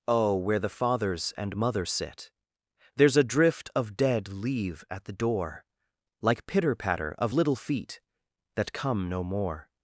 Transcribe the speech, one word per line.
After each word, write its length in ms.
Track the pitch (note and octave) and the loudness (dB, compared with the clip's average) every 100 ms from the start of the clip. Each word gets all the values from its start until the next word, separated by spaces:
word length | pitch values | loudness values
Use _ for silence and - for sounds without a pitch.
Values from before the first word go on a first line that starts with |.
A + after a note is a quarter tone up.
| - | 2
Oh, 280 | A#2 G#2+ | 2 4
where 240 | G2 F#2 G#2+ | 2 0 0
the 100 | G2 | -2
fathers 640 | - B2 B2 G2+ F2 - - | -2 0 0 -2 -2 -6 -4
and 180 | G2+ | -6
mother 320 | F#2+ A#2 G#2+ | -2 -2 -2
sit 480 | F2 - D2+ - - _ _ _ _ _ _ | -4 -4 -6 -10 -20 _ _ _ _ _ _
There's 220 | - C#3+ C3+ | 4 6 6
a 60 | |
drift 460 | A#2+ C3 E3 - - | 4 4 4 2 -4
of 220 | C#3 A2 G2 | -4 -4 0
dead 320 | C3+ A#2 F#2+ | 2 2 -2
leave 540 | G2 A#2 C3 F#2+ D#2 - | -6 -4 -2 -4 -6 -12
at 160 | F#2+ | -12
the 80 | - | -10
door 520 | G2 A#2 A2 E2 - _ _ _ _ _ _ | -2 0 0 -4 -8 _ _ _ _ _ _
Like 260 | A2 A#2+ - | 0 0 0
pitter 280 | G3 E3+ | 0 2
patter 400 | A#2 G2 E2 D#2 - | 0 0 0 -2 -2
of 160 | A2 | 0
little 220 | C3 D3+ | 2 2
feet 460 | C3 - C3+ - - _ _ _ _ _ - | 0 -2 -4 -4 -16 _ _ _ _ _ -4
That 160 | G#2 | -4
come 360 | - C#3 A2 F2+ | -4 -2 0 0
no 140 | F#2 | -2
more. 460 | F2+ G2 F#2+ D#2 - _ | -2 -2 -2 -4 -12 _